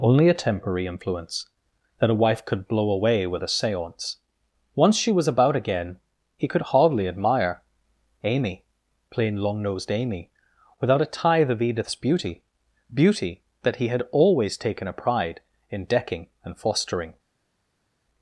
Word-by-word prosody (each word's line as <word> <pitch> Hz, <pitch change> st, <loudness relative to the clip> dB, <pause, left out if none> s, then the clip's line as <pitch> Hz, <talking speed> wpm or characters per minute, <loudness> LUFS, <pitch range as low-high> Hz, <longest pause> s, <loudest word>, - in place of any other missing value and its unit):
Only 135 Hz, +9 st, +7 dB
a -, -, +7 dB
temporary 95 Hz, -, -2 dB
influence, 90 Hz, -1 st, -6 dB, 0.5 s
that 115 Hz, -, +4 dB
a 115 Hz, -, +3 dB
wife 110 Hz, 0 st, +3 dB
could 95 Hz, -3 st, -5 dB
blow 105 Hz, -1 st, 0 dB
away 100 Hz, 0 st, +2 dB
with 90 Hz, -, -5 dB
a -, -, -5 dB
seance, 85 Hz, -1 st, -2 dB, 0.6 s
once 175 Hz, +9 st, +6 dB
she 225 Hz, +2 st, +2 dB
was 175 Hz, -6 st, +2 dB
about 140 Hz, -1 st, +4 dB
again! 90 Hz, -8 st, -3 dB, 0.4 s
He -, -, -2 dB
could -, -, -2 dB
hardly 130 Hz, -, +5 dB
admire 90 Hz, -1 st, 0 dB, 0.6 s
Amy, -, -, -2 dB, 0.5 s
plain 110 Hz, -4 st, -1 dB
long 105 Hz, +1 st, -2 dB
nosed 95 Hz, -2 st, -4 dB
Amy, 105 Hz, -5 st, -4 dB, 0.5 s
without 135 Hz, +3 st, +4 dB
a 150 Hz, -, -8 dB
tithe 165 Hz, -5 st, +3 dB
of 120 Hz, -1 st, -2 dB
Edith's 120 Hz, -2 st, -1 dB
beauty, 125 Hz, -, -2 dB, 0.5 s
beauty 175 Hz, -, +2 dB, 0.2 s
that -, -, +1 dB
he 120 Hz, -, -2 dB
had 125 Hz, +1 st, -1 dB
always 145 Hz, -, +4 dB
taken -, -, -4 dB
a -, -, -7 dB
pride 85 Hz, -1 st, -2 dB, 0.3 s
in 100 Hz, -3 st, -8 dB
decking -, -, -2 dB
and -, -, -13 dB
fostering. -, -, -2 dB
110 Hz, 150 wpm, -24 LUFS, 95-135 Hz, 0.6 s, Only